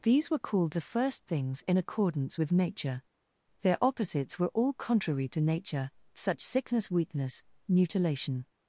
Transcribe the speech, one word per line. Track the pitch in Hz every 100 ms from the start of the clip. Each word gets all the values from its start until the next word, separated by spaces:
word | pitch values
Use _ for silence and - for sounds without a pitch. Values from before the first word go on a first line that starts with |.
These | 226 269 -
were | 311
called | - 196 165
the | 170
first | - 233 269 - -
things | 156 131 135 -
in | 185
accordance | - - 196 147 135 -
with | 156
nature. | 180 180 - 139 127 _ _ _ _ _ _
Their | 185 180
opposites | 262 262 196 143 135 -
were | 180
all | 220 254
contrary | - - 233 - 139 135
to | 160
nature, | 156 160 - 143 135 - -
such | - - 170
sickness, | - 262 - 240 -
weakness, | 175 165 143 131 - - - -
mutilation. | 180 180 190 175 143 - 127 127 _